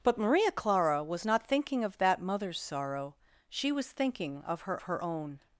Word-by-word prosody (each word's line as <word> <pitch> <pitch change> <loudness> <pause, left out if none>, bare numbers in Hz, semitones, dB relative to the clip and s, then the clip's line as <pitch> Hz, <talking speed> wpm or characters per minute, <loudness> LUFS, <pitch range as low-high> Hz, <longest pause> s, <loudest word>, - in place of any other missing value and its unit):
But 245 -1 +4
Maria 320 - +5
Clara 175 - +3
was 170 +5 -5
not 225 +1 +3
thinking 275 -2 +1
of 210 -1 -3
that 185 -1 +4
mother's 195 -1 -3
sorrow, 140 0 -5 0.3
she 280 - 0
was 275 -3 -2
thinking 185 - -3
of 165 +1 -4
her 185 -2 -4
her 175 -1 -4
own. 155 -4 -5
190 Hz, 180 wpm, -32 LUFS, 155-240 Hz, 0.3 s, Maria